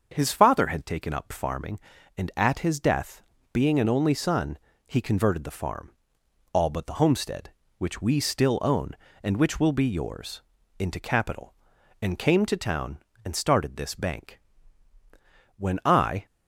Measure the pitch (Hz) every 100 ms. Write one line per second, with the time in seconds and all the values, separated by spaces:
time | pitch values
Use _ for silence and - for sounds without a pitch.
0 | _ - 139 - 220 269 80 80 - 82
1 | 85 71 - - 65 67 - 104 - -
2 | _ - 90 - 107 139 170 147 151 69
3 | - - _ _ _ 120 143 151 110 127
4 | 156 139 - 156 73 78 _ _ _ 131
5 | - 101 107 85 67 - 69 - - _
6 | _ _ _ _ _ 90 80 80 - -
7 | 156 131 - 50 - _ _ _ 90 -
8 | 104 147 - - 135 117 131 120 67 -
9 | - - 101 101 160 - 156 135 135 87
10 | 58 50 - - _ _ _ _ 92 -
11 | - 120 - - - _ _ _ _ _
12 | 101 87 - 180 208 95 - 78 65 71
13 | _ _ 95 87 - 127 73 67 71 -
14 | 92 62 - - _ _ - _ _ -
15 | _ - _ _ _ _ 98 92 139 170
16 | 60 90 - _